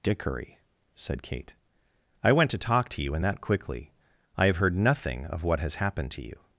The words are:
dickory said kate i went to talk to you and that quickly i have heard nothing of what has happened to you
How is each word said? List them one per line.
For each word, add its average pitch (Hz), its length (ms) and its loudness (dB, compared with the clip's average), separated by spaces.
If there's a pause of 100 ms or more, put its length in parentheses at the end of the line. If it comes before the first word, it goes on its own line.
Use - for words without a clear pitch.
dickory - 560 -4 (360)
said - 260 -4
kate - 320 -10 (680)
i 107 80 6
went 147 200 4
to 104 60 -2
talk 117 320 0
to - 120 -6
you 69 120 -2
and 80 120 0
that 95 180 -2
quickly - 500 -2 (460)
i 95 80 4
have 95 120 4
heard 92 180 2
nothing 92 500 0
of 82 180 -6
what 82 160 2
has 76 160 -2
happened 90 360 -4
to - 100 -12
you 60 180 -14 (180)